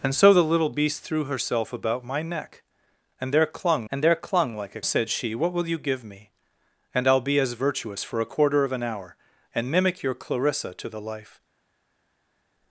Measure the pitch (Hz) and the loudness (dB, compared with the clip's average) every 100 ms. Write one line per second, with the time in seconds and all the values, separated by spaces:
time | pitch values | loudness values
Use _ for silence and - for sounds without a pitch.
0 | 139 135 202 185 156 165 156 151 151 - | -2 6 8 8 4 2 0 0 -2 -2
1 | - 156 139 135 - 120 110 113 110 123 | -4 -4 -2 -4 -2 -2 -2 -4 -2 -2
2 | 120 139 165 170 - - _ _ _ _ | -4 -6 -4 -8 -10 -18 _ _ _ _
3 | _ _ 131 147 156 - 175 147 110 139 | _ _ 2 4 2 0 0 0 0 0
4 | 156 165 - 185 139 110 101 110 - 127 | 2 2 2 0 0 -4 -8 -6 -2 -2
5 | 113 - 117 117 170 175 165 165 139 131 | -2 -4 -4 -2 -2 -2 -4 -4 -2 -4
6 | 113 98 104 _ _ _ _ _ _ 127 | -6 -16 -20 _ _ _ _ _ _ 0
7 | 127 135 123 143 131 117 135 139 110 98 | 4 2 2 0 0 0 -2 -2 -8 -10
8 | - 113 113 - 147 143 135 127 120 107 | -4 -2 -2 2 4 4 0 -2 -4 -6
9 | 92 - _ _ _ 120 123 165 185 175 | -10 -18 _ _ _ -4 0 2 0 0
10 | 135 123 - 131 143 139 95 90 120 107 | -4 -4 -4 0 0 -2 -8 -8 -10 -8
11 | 107 107 107 _ _ _ _ _ _ _ | -8 -10 -14 _ _ _ _ _ _ _
12 | _ _ _ _ _ _ _ | _ _ _ _ _ _ _